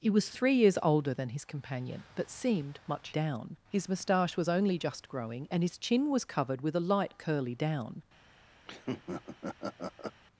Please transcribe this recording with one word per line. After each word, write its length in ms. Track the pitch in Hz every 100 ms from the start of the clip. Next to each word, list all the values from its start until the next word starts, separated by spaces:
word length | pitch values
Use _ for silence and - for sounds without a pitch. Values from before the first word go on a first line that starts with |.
He 80 | 226
was 200 | 208 -
three 260 | - 254
years 240 | 262 214 180
older 320 | 165 151 139
than 160 | 127 127
his 160 | 131
companion, 580 | - 147 - 131 127 151 -
but 160 | - -
seemed 480 | - 254 202 143 143 -
much 260 | 143 -
down. 480 | 151 156 120 - 170 _
His 200 | 202 180
moustache 480 | 185 - 185 175 -
was 100 | 170
only 320 | 175 202 175
just 300 | 156 - -
growing, 400 | 139 113 120 147
and 140 | 175
his 140 | 170 -
chin 340 | - 240 294
was 120 | 262
covered 380 | - - 131 131
with 140 | 151 170
a 40 |
light 380 | 170 202 185 -
curly 380 | - 147 123 120
down. 480 | 156 151 110 - - - - - - - - - - 127 - 180 - - - - - - 82 - - - -